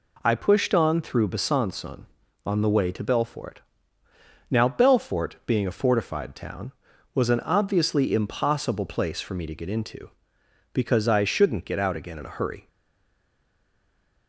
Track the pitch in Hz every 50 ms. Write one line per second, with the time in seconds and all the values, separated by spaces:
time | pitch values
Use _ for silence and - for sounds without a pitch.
0 | _ _ _ - - 117 117 - - - 202 208 - - - 175 160 156 160 165
1 | - - - 120 110 95 95 107 - - 151 135 117 95 - - - 71 67 -
2 | - - _ _ _ _ _ _ _ 98 104 107 107 107 104 107 92 90 90 -
3 | 107 110 127 117 117 - - - 50 - - - _ _ _ _ _ _ _ _
4 | _ _ _ _ - - - _ _ _ 127 120 120 127 131 - 240 269 269 220
5 | - - 98 85 82 - - - _ - 117 107 101 92 - - - 123 123 117
6 | - - - 76 65 - - - - 85 - - 104 135 _ _ _ _ _ _
7 | _ _ _ 135 123 113 120 120 - - 165 202 202 196 202 175 151 - - 147
8 | 135 - 95 110 107 101 - - 147 143 151 143 - - 107 98 98 - - -
9 | 101 82 78 - - - 101 90 82 76 80 80 82 87 107 113 110 - - -
10 | - - _ _ _ _ _ _ _ _ _ _ _ _ _ 123 123 - 127 113
11 | 104 113 110 104 104 - - - 202 175 127 92 - - 90 92 98 95 87 80
12 | - 87 82 76 73 - - - 98 78 - - - _ _ _ _ _ _ _
13 | _ _ _ _ _ _ _ _ _ _ _ _ _ _ _ _ _ _ _ _
14 | _ _ _ _ _